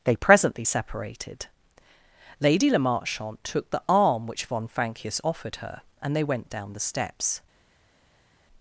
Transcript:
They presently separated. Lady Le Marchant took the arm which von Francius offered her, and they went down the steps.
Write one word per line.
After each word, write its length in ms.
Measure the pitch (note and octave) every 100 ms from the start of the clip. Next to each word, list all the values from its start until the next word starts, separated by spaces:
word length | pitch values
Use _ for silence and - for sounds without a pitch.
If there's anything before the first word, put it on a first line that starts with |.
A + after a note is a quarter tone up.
They 120 | -
presently 500 | A#2 - G3 E3 -
separated. 840 | A2+ A#2+ - G#2+ G#2+ A#2 - B2+ - _ _ _ _ _ _ _ - -
Lady 300 | C#3+ E3 C#4+
Le 80 | G3+
Marchant 580 | B2+ A#2 - - G#2+ A2
took 260 | - D3+ -
the 140 | D3 -
arm 380 | F#3+ G3 A#2 A#2
which 180 | A2+
von 220 | - A#2 A2
Francius 540 | - A#2 A2 G#2+ -
offered 340 | D#3+ E3 A2 -
her, 240 | - - - _
and 120 | C#3
they 80 | D3+
went 280 | D3 B2 -
down 220 | A2 G2+
the 60 | G2+
steps. 640 | - - G2+ _ - - _ _ _ _ _ _ _ _ _ _ _ -